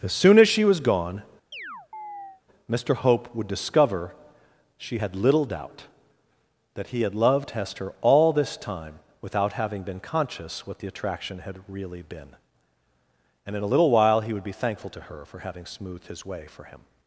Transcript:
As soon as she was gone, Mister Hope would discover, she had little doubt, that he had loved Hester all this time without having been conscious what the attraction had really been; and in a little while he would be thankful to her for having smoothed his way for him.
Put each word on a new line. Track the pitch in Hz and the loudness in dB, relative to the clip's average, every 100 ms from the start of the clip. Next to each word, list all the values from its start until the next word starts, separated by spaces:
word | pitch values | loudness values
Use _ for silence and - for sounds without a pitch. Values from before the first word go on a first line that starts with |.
As | - | -4
soon | - 185 214 | 6 8 10
as | 214 | 8
she | - | 6
was | 214 175 | 4 4
gone, | 123 95 85 101 - _ _ - - 1047 719 855 855 831 784 - _ _ - | 2 2 -2 -8 -14 _ _ -18 -16 -18 -16 -14 -14 -14 -16 -20 _ _ -6
Mister | 120 - | -4 -2
Hope | 131 127 120 - | 2 4 4 0
would | 113 101 | -8 -6
discover, | 95 - 151 139 95 90 - - _ _ _ _ _ | -6 0 4 4 2 -8 -14 -20 _ _ _ _ _
she | - 113 | -8 -6
had | 101 95 | -4 0
little | 117 151 135 | 2 2 0
doubt, | 87 69 - - _ _ _ _ _ _ _ _ | -8 -10 -16 -20 _ _ _ _ _ _ _ _
that | - 98 | -12 -6
he | 123 | -2
had | 107 104 | -2 2
loved | 117 139 139 | 2 2 -2
Hester | 117 98 - 95 - | -8 -8 -8 -10 0
all | 120 143 160 | 4 6 6
this | 147 139 - | 2 -2 -6
time | - 87 78 78 _ _ | -8 -8 -10 -16 _ _
without | 101 104 104 | -4 -2 -2
having | - 110 101 | -2 -4 -4
been | 95 92 | -8 -10
conscious | - 165 143 - 82 - - | -6 -4 -4 -6 -12 -12 -12
what | 95 | -10
the | 98 | -10
attraction | - 101 92 - 92 | -6 -6 -6 -10 -12
had | 98 92 98 | -12 -14 -12
really | 98 92 87 | -10 -10 -12
been; | 80 82 69 60 _ _ _ _ _ _ _ _ _ _ - | -12 -16 -16 -20 _ _ _ _ _ _ _ _ _ _ -8
and | 104 | -6
in | |
a | 101 | 0
little | 135 165 | 2 6
while | 117 107 110 | 6 6 4
he | 110 | 0
would | 104 | -6
be | 98 | -6
thankful | 95 120 104 95 | -4 -6 -4 -12
to | 90 | -14
her | - 78 | -16 -16
for | 73 90 | -16 -12
having | 92 90 87 | -12 -12 -16
smoothed | - 95 90 - | -12 -12 -12 -14
his | 85 95 | -14 -12
way | 90 76 | -12 -12
for | - 76 | -20 -20
him. | 67 _ _ | -20 _ _